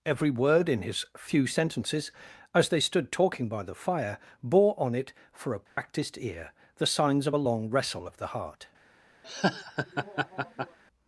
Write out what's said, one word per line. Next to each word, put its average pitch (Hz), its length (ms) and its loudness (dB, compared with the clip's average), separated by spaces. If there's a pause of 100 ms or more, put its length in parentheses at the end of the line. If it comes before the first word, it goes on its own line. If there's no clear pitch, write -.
Every 151 280 2
word 147 360 4
in 123 140 0
his 95 240 -6 (100)
few 143 300 2
sentences, 156 640 -2 (440)
as 175 140 6
they 165 100 2
stood 139 340 0
talking 170 380 0
by 104 140 -6
the 90 120 -10
fire, 127 420 -4 (240)
bore 196 360 6
on 127 180 0
it 131 160 -4 (220)
for - 200 -6
a 101 60 -6
practised - 580 -8
ear 82 360 -8 (220)
the 151 120 0
signs 143 400 4
of 147 80 2
a 147 100 2
long 113 280 0
wrestle 101 360 -2
of - 120 -14
the - 100 -8
heart. 90 400 -10 (2500)